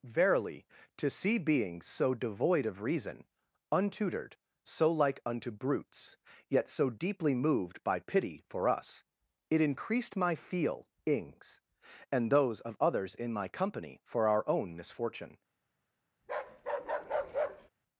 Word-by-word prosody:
Verily, 120 -4 +3 0.3
to 145 - +1
see 210 - +2
beings 145 - +1
so 130 - +2
devoid 115 -4 +2
of - - -4
reason, - - -3 0.4
untutored, 195 -1 0 0.3
so 160 0 +3
like 145 -4 +3
unto 120 0 -3
brutes, 130 +7 -4 0.3
yet - - +3
so - - +2
deeply 160 - 0
moved 125 - +1
by - - +1
pity - - -1
for - - 0
us, - - 0 0.5
it 160 0 +5
increased 220 - +1
my 180 -3 +3
feel 165 0 -2 0.2
ings - - -3 0.5
and 120 -4 +2
those 135 -6 +5
of 115 -2 -9
others 95 -1 +2
in 120 0 -5
my 100 -4 -2
company 190 - -4
for 110 - +1
our 105 0 +5
own 85 -4 +1
misfortune. 115 +7 -7
135 Hz, 125 wpm, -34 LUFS, 115-165 Hz, 0.5 s, it